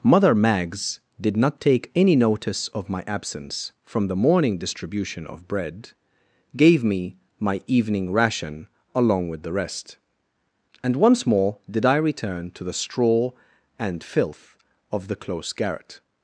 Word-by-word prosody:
Mother 190 +1 +7
Maggs 100 -3 +1 0.2
did 105 -1 -1
not 140 +5 +2
take 130 -4 +2
any 180 -1 +6
notice 110 -4 +1
of - - -8
my - - -5
absence - - -6
from 105 -4 -2
the 95 - -3
morning 135 - +3
distribution 90 -3 -6
of 85 +4 -15
bread, 100 0 -6 0.7
gave 155 -4 +7
me 95 -4 -2 0.2
my 100 -2 -1
evening 105 -7 +1
ration 90 -8 0 0.3
along 105 -8 +2
with 80 -2 -9
the - - -7
rest; - - -5 0.8
and 125 0 0
once 240 - +5
more 100 +1 +2
did 110 +5 -1
I 130 +3 +6
return 100 - -3
to - - -13
the 90 - -5
straw 120 +4 +1 0.5
and 95 -8 -5
filth - - -3 0.3
of 100 -1 -5
the 105 - -4
close 85 -5 -6
garret. - - -6
105 Hz, 150 wpm, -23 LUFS, 95-125 Hz, 0.8 s, Mother